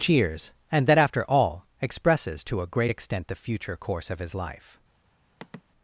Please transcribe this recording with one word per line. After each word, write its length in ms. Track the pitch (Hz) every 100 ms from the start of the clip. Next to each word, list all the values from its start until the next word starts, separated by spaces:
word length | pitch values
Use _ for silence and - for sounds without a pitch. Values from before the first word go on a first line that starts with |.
(Cheers.) 480 | - 156 90 78 - _ _
And 160 | 156 131
that, 100 | 151
after 260 | 147 123
all, 420 | - 139 104 90 _ _
expresses 640 | 131 - 170 156 - 76
to 160 | - 98
a 60 | 85
great 240 | 123 117
extent 380 | - - 98 85
the 80 |
future 400 | - - 110 -
course 340 | 87 - 87 -
of 120 | 87
his 120 | 87
life. 460 | 95 90 - - - _ _ _ _ _ _ - - _ _